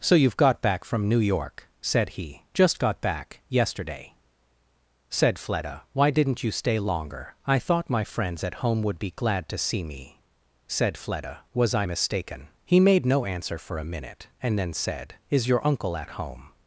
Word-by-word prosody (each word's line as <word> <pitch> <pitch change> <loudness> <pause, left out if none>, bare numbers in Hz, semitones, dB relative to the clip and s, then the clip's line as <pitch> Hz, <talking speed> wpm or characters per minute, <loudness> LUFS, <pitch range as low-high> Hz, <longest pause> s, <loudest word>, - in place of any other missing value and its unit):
"So 180 - +7
you've 135 - +5
got - - +5
back - - +1
from 105 -3 -1
New 115 +3 +4
York," 100 -3 -1
said - - 0
he. 80 -6 -10
"Just - - +5
got - - 0
back, - - -4
yesterday," - - -2 1.0
said - - +3
Fleda. - - -5
"Why 140 +1 +5
didn't 140 -3 +1
you 115 - +1
stay 110 +1 0
longer?" 85 -7 -5
"I 135 -1 +4
thought 170 +4 0
my 115 -4 +1
friends 90 -7 -4
at 90 +6 -4
home 115 -2 +2
would 105 -2 -2
be 100 -3 -5
glad 95 -4 -1
to 95 - -5
see 95 +3 0
me," 70 -5 -12 0.5
said - - 0
Fleda. - - -7
"Was 120 -3 +2
I 100 - +2
mistaken?" 85 -6 -2 0.2
He 180 - +6
made 185 -4 +7
no 135 0 +3
answer 90 -3 -4
for - - -8
a 80 +1 -6
minute, 75 -6 -10
and 120 -4 0
then 90 -4 -2
said, 75 - -4 0.2
"Is 130 -4 +2
your 125 +2 +3
uncle 110 - 0
at 80 - -8
home?" - - -10
110 Hz, 185 wpm, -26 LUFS, 90-130 Hz, 1.0 s, So